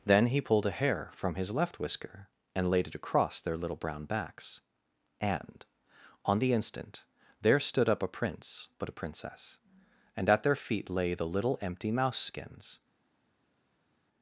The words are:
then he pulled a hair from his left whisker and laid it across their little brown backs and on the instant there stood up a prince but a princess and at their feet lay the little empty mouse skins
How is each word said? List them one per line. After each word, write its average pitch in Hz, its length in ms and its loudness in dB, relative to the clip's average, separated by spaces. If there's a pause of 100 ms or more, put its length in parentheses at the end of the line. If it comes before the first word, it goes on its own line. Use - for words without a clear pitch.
then 101 220 6
he 135 140 0
pulled 107 260 2
a 98 60 2
hair 113 420 -2
from 90 220 -4
his 95 160 -4
left 165 280 -2
whisker - 500 -6 (260)
and 92 140 2
laid 92 180 2
it - 80 -12
across - 440 0
their 82 180 -4
little 82 180 -4
brown 76 300 -8
backs - 560 -8 (580)
and - 440 -4 (600)
on 101 160 2
the 127 140 2
instant - 500 -4 (380)
there 127 180 8
stood 120 280 4
up 107 140 2
a 95 60 0
prince - 600 -6 (100)
but - 120 -6
a - 40 -14
princess - 640 -10 (580)
and 98 140 2
at 107 140 8
their 143 120 4
feet - 340 -4
lay 90 240 0
the 85 120 -2
little 101 360 -2
empty 95 300 -4
mouse 127 260 0
skins - 600 -8 (1400)